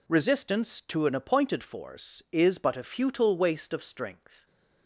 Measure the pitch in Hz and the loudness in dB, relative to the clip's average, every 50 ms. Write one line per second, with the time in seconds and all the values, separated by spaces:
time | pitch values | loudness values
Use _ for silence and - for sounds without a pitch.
0 | _ - 160 160 143 220 277 262 - - 196 220 233 - - - _ - - 160 | _ 2 2 2 4 4 2 2 0 -2 -2 0 0 0 0 -2 _ -2 -2 0
1 | 151 143 127 131 - - 254 277 285 - 175 131 - - - 98 73 65 65 - | 2 2 0 -2 0 2 2 2 4 2 -2 -4 -4 -10 -12 -12 -12 -12 -12 -10
2 | - - - - - _ - 156 170 185 185 - - 135 123 127 123 - - - | -8 -8 -8 -8 -10 _ 2 4 4 4 4 2 0 -2 -2 -2 -10 -10 -4 -2
3 | 254 269 262 - 233 214 190 165 185 175 160 151 - - - 143 - - - - | -2 -2 2 2 2 2 4 4 2 0 0 -2 -4 -6 -6 -6 -6 -8 -6 -6
4 | 123 101 92 _ _ - - - - _ _ _ _ _ _ _ _ | -8 -8 -8 _ _ -20 -20 -20 -20 _ _ _ _ _ _ _ _